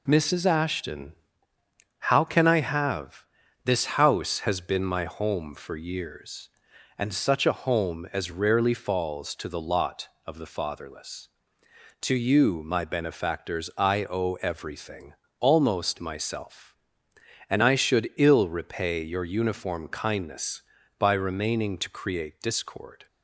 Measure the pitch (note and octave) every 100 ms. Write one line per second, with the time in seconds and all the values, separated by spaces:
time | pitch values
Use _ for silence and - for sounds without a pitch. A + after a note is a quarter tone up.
0 | - D3+ - F3+ F3+ D#3+ D#3 - - D2+
1 | C#2+ - _ _ _ _ _ _ _ _
2 | - B2+ D#3+ E3 E3 E3 B2 D3 C#3+ F2
3 | - - _ _ _ _ B2+ B2 - -
4 | D3 G2+ - - - F#2 F2 F#2+ F#2+ F2+
5 | E2 - G#2+ F#2+ D2+ C#2+ - D#2+ F2 F#2
6 | E2 - - - - _ _ - - -
7 | G2+ F#2 - C3+ D#3 - - A#2+ F#2 E2
8 | E2+ G2 E2+ E2+ G#2 A#2 A#2+ A#2+ - F#2+
9 | D#2+ D2 D2 - F#2 E2+ D#2+ F2 D2 -
10 | - _ - D#2+ D#2+ - D2+ D2 C#2 C#2+
11 | - - - _ _ _ _ - - _
12 | - B2+ A#2+ C#3+ B2+ E2 D#2 F2 E2 F2
13 | E2 - E2+ D#2+ - E2 D#2+ - G2 G2+
14 | G2+ F#2 F#2 F2+ F#2 E2 D#2+ D2 - D#2
15 | C#2+ _ _ _ B2+ D#3+ C3 F#2 - -
16 | E2+ D#2 - D2 - - - _ _ _
17 | _ _ _ - - G2+ A#2+ C3+ - A#2+
18 | A2+ - C#3+ C3+ F2+ E2+ D#2+ - F2+ E2+
19 | D#2+ F2+ F2 G2+ A#2 G2+ F#2+ E2+ D2+ -
20 | A2 G#2 E2 C2+ - - _ _ _ _
21 | G2+ G2+ F#2+ F#2+ G#2+ A#2 G#2+ F#2 - -
22 | G#2 F2+ D#2 _ A2+ - - - C2 -
23 | - _